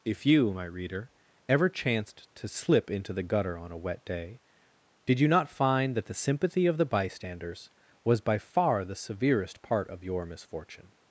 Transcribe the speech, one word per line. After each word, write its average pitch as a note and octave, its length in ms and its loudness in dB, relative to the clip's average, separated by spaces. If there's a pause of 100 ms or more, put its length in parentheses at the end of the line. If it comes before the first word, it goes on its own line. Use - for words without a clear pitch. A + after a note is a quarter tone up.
If G#2+ 220 -4
you, C#3 260 6
my F#2 140 -6
reader, F2+ 460 -8 (360)
ever D3 220 4
chanced - 680 -4
to - 120 -10
slip - 420 2
into G2 240 -4
the F#2+ 80 -2
gutter F#2 340 0
on E2+ 160 -10
a E2+ 60 -10
wet F2 260 -6
day, F2+ 380 -8 (640)
did B2+ 140 2
you D3 80 6
not D#3+ 200 4
find C3 480 0
that A2 120 -2
the G#2 80 -8
sympathy F3 500 0
of E3 120 2
the D#3+ 100 2
bystanders F2+ 840 -6 (340)
was A#2 160 4
by A2 200 0
far C3+ 440 0
the F#2+ 120 -8
severest A2 680 -2
part G#2 300 -2
of F2 120 -14
your F#2 220 -4
misfortune? E2 680 -14 (160)